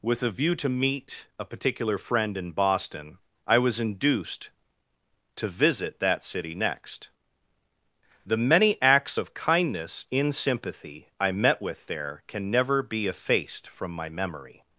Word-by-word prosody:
With 120 +2 -1
a 120 - +1
view 155 - 0
to 145 - -2
meet 135 +1 -2
a - - -7
particular 105 -4 -2
friend 110 -2 -1
in 90 -3 -7
Boston, 95 -4 -1 0.3
I 115 - +6
was 125 -2 +1
induced 110 - -1 0.9
to - - -3
visit - - +1
that - - +1
city 80 -2 -5
next. - - -4 1.2
The 110 - 0
many 165 - +5
acts 135 +2 +6
of - - -4
kindness 160 - 0
in 140 +3 +1
sympathy 120 - -2
I 95 -1 +2
met 100 +3 +3
with - - -7
there 75 -1 -7
can 100 -2 -6
never 130 +3 +3
be 110 -5 -3
effaced 95 - -1
from 90 - -9
my 80 -1 -7
memory. 85 0 -8
110 Hz, 145 wpm, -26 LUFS, 95-135 Hz, 1.2 s, I